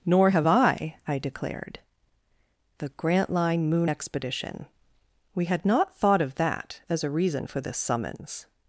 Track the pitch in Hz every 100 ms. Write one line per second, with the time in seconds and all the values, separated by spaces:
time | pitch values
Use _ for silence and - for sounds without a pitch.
0 | 175 185 190 190 156 202 226 - 160 -
1 | - 139 143 - - - - - _ _
2 | _ _ _ _ _ _ _ _ 143 -
3 | 160 185 - 175 170 170 156 165 170 147
4 | - 143 127 - - - - _ _ _
5 | _ _ _ - 175 175 190 247 392 _
6 | 202 196 135 139 165 - - - _ 165
7 | 147 151 185 139 - 139 135 - - 120
8 | 82 - - - - _